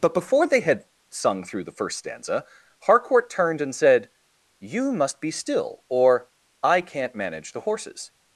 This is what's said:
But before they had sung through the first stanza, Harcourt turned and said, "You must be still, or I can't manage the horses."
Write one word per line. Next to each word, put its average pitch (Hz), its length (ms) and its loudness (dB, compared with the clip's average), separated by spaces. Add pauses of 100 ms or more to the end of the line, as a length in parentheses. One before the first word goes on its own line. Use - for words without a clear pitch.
But 170 120 0
before 277 340 0
they 262 140 2
had 139 240 -2 (240)
sung 98 340 -2
through 92 200 -8
the - 80 -12
first - 280 -6
stanza, - 460 -6 (380)
Harcourt 240 460 2
turned 165 320 -2
and 135 120 -4
said, 127 360 4 (500)
"You 208 320 -4
must 156 300 -2
be 156 100 -4
still, - 580 -6
or 127 400 4 (340)
I 175 180 4
can't 139 340 -8
manage 85 380 -8
the 117 80 -8
horses." - 500 -8 (240)